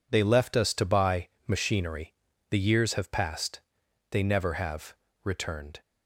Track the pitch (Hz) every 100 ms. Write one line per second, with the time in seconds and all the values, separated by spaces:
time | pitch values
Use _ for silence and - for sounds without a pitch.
0 | _ 113 101 120 - 123 104 - 92 101
1 | 95 90 - _ - 101 - 104 87 76
2 | 80 _ _ _ _ 104 98 113 110 -
3 | 95 - 85 78 - - _ _ _ _
4 | _ 107 98 101 90 82 85 76 - -
5 | _ _ 101 90 - 78 73 - _ _